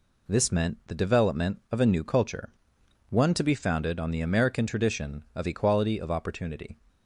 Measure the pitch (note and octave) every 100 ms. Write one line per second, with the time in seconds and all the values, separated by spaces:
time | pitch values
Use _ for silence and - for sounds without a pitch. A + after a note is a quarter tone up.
0 | _ _ - A2 - F2 E2+ - - E2
1 | F#2+ A#2+ G#2 D2+ F2 G2+ _ A2+ B2 F2
2 | D#2 C3 G#2+ - - _ _ _ _ _
3 | _ G2 D3+ F3 D3 C#3+ F#2+ E2 D#2+ E2+
4 | E2 E2 E2 G2+ B2+ - A2+ A2 A2 -
5 | C#2+ D2 - - F2 - G#2 G#2 G#2+ A2
6 | D#2+ E2 - - E2+ D2+ - - _ _